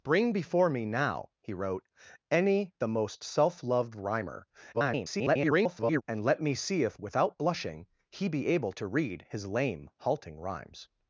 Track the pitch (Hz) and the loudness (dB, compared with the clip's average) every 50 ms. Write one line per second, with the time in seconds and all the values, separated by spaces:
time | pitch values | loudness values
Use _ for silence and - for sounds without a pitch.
0 | _ 131 156 190 233 240 208 202 147 - - 175 185 170 139 123 113 107 107 127 | _ 2 2 4 4 2 0 -2 -2 2 4 4 4 4 4 0 -2 0 0 0
1 | 143 127 85 60 - _ _ _ _ - 101 90 98 95 92 95 _ _ _ _ | 0 0 -2 -4 -8 _ _ _ _ -8 -6 -4 -2 -2 -2 -4 _ _ _ _
2 | - - - - _ _ 151 170 190 196 196 202 208 - _ _ 127 113 110 113 | -20 -20 -20 -20 _ _ 2 4 4 4 2 2 0 -4 _ _ -2 0 2 0
3 | 107 104 - - - - - 151 147 175 175 - - 120 123 123 120 117 113 104 | 0 -2 -4 -10 -12 -2 2 4 4 4 2 -2 -2 0 2 2 2 -2 -6 -6
4 | 95 98 110 113 101 78 62 - - _ _ - - - - - - 135 123 143 | -4 -2 -2 -2 -2 -4 -8 -12 -14 _ _ -20 -20 -4 -2 0 0 0 0 -2
5 | 95 - - 202 220 - 151 135 151 151 143 175 214 262 - - - - 160 139 | -4 -4 -4 -2 2 2 2 4 4 4 4 4 2 2 -2 0 0 2 2 0
6 | - - 113 107 104 127 156 - 160 147 135 - - - 196 175 127 104 - - | 0 -2 -4 0 2 2 2 2 2 -2 -2 -2 -2 -2 0 0 0 0 -2 -6
7 | 98 98 - 127 160 202 - - 143 175 170 - - 98 78 78 87 _ _ _ | -12 -2 0 2 2 2 0 0 0 0 0 0 -6 -8 -8 -10 -14 _ _ _
8 | _ _ - - 196 196 151 143 78 117 165 170 123 98 90 - 113 95 104 151 | _ _ -8 -6 -4 -2 -2 0 0 2 0 2 0 -4 -4 -6 -8 -2 -2 -2
9 | 160 113 90 78 - _ - 107 98 98 101 117 139 123 92 73 73 - _ _ | -2 -2 -6 -10 -10 _ -10 -8 -6 -4 -2 0 0 0 -2 -6 -10 -18 _ _
10 | - 123 143 143 - 85 78 76 82 95 92 73 - - - - - _ _ _ | -2 -2 -2 -2 -4 -14 -14 -8 -8 -8 -8 -8 -10 -14 -18 -20 -20 _ _ _
11 | _ | _